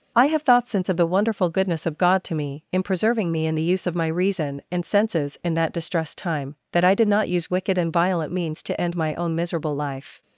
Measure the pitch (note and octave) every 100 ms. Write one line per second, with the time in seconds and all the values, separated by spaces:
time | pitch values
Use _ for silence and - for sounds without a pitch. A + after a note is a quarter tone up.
0 | _ A3+ C#4+ D#4 - B3 - G3 F#3 E3+
1 | E3 F#3 G#3+ G#3+ F3 F#3+ F#3+ E3 E3+ D3+
2 | F3+ F#3 - D#3 C#3+ C#3+ _ F#3 - F#3
3 | G#3+ A#3 F3 E3 D#3+ D#3+ E3 F#3 - E3+
4 | D#3+ E3 F#3+ F#3+ C#3+ C#3 _ F3 - G3+
5 | G#3+ D#3+ C#3+ - F3 D#3+ E3 E3+ - E3+
6 | D#3+ - F3+ D3+ C3+ D3 _ F3 F3+ G3+
7 | G#3+ G#3 - F3 - F3+ - F3+ E3+ E3+
8 | F3+ F3 D#3 F3+ E3 D3+ - - F3 F3
9 | D#3 - E3+ E3 E3+ E3 D3+ C#3+ C#3+ C3+
10 | - - _